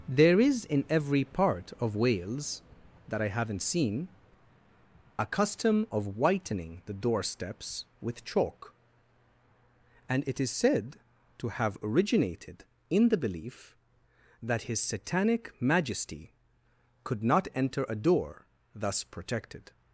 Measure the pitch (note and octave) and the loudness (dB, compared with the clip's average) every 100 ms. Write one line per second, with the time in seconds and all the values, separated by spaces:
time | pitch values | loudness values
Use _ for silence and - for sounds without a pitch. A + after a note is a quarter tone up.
0 | - C3 D#3+ F#3 C4+ B3+ - C#3+ - D#3 | -2 6 8 8 6 2 0 0 2 0
1 | C#3+ C#3+ C3+ - F#3+ F2+ - - A#2 G#2 | 2 0 0 0 0 0 -6 -4 -2 2
2 | B2 G2+ F2+ C3+ D3 - - - - - | 2 2 -2 -6 -6 -10 -12 -20 -20 -20
3 | - G#2+ G#2+ A2 A2 G2 - F3 B2 A2 | -8 -2 -2 0 -2 -2 -2 0 0 -2
4 | F3+ - _ - _ _ _ _ _ - | -6 -14 _ -20 _ _ _ _ _ -20
5 | - - A2 - G#3 - A3+ G#3+ A3 G#2+ | -14 -6 -4 0 0 2 2 2 2 -2
6 | G2+ G2+ D3+ F#3+ - F#2+ E2 F2 - G2 | -4 0 2 0 -2 -6 -6 -12 -12 -4
7 | A#2 G#2+ F#2+ - F#2 - - - - _ | 0 0 -2 -4 -8 -8 -8 -10 -12 _
8 | A2 A#2+ - G3+ A2+ - - _ _ _ | -8 -8 -2 0 0 -4 -20 _ _ _
9 | _ _ _ _ _ _ _ _ _ _ | _ _ _ _ _ _ _ _ _ _
10 | - C3 C#3 C3 C3 - B3 A#3+ A2+ - | -2 -2 -2 -2 -2 2 2 2 -2 -14
11 | _ _ _ - A2 - A2 G#2 G#2+ B2+ | _ _ _ -8 -8 -2 -2 -2 0 2
12 | G3+ A3+ G#2 E2 - - - _ _ F#3+ | 4 2 2 -4 -14 -18 -20 _ _ 4
13 | A#3 G3 A#2+ F2 A2 - - _ _ _ | 4 2 -2 -4 -10 -14 -20 _ _ _
14 | _ _ _ _ A2 A#2 - A2+ - G#2 | _ _ _ _ -4 -4 -2 -4 -2 -4
15 | - F3 G#3 A#3 - _ B2 F3 C3+ G2+ | -2 0 2 0 -4 _ 2 2 0 -6
16 | - C#2+ E2 _ _ _ _ _ _ _ | -6 -10 -14 _ _ _ _ _ _ _
17 | - G#2+ A2+ E3 - C3+ C3+ - C3 A2 | -8 -2 2 2 2 -2 -2 -2 -4 0
18 | D3+ E3+ D2 - _ _ _ G#2+ G2+ G2 | 2 2 0 -12 _ _ _ -6 -4 -4
19 | - - - A#2 - G#2+ - _ _ | -6 -12 -6 -6 -6 -18 -18 _ _